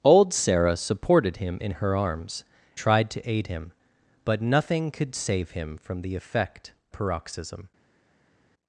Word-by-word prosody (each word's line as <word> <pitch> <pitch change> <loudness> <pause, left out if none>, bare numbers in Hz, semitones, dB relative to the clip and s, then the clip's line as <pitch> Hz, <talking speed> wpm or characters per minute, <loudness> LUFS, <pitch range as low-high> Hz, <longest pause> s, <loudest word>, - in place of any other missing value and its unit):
Old 190 0 +9
Sarah 85 - +4
supported 110 - +3
him 90 -3 -5
in 105 -3 -4
her 95 +2 -1
arms, 85 -5 -3 0.3
tried 110 0 +4
to 115 - -6
aid 110 -1 -1
him, 85 -2 -9 0.5
but 110 -1 +1
nothing 150 +6 +2
could 135 -2 -5
save 90 -6 -2
him 80 -3 -8
from 90 -1 -8
the 95 0 -6
effect 90 - -4 0.2
paroxysm. - - -6
100 Hz, 140 wpm, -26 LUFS, 90-120 Hz, 0.5 s, Old